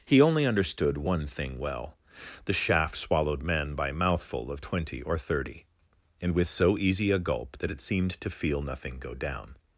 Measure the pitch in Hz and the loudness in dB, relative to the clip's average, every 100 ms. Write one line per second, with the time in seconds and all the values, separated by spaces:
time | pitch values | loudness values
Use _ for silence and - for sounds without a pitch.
0 | - 135 151 156 139 104 90 - 76 71 | 6 8 8 6 4 4 2 2 0 2
1 | 80 87 73 - 67 64 71 62 62 - | 0 0 -2 -6 -6 -4 -6 -6 -10 -16
2 | _ - - - - 98 - 82 78 - | _ -18 -18 -10 -2 0 2 2 0 -4
3 | - 80 76 71 80 80 73 73 71 76 | 0 2 2 -2 -2 -2 -2 -4 -4 0
4 | 90 85 - 65 58 71 - 90 78 64 | 2 2 0 -8 -6 -8 -4 -4 -4 -8
5 | 67 85 - 76 65 - _ _ _ _ | -4 -4 -2 -4 -4 -12 _ _ _ _
6 | _ _ 87 85 85 - 90 104 95 92 | _ _ 0 2 2 4 4 4 2 2
7 | 101 95 85 60 60 - 76 76 - 98 | 2 0 0 -4 -6 -6 -6 -2 0 0
8 | 90 - 98 - 80 71 71 64 67 64 | 0 -2 -8 -4 -2 -2 -4 -8 -10 -10
9 | 65 60 71 62 52 - _ | -12 -6 -6 -6 -12 -20 _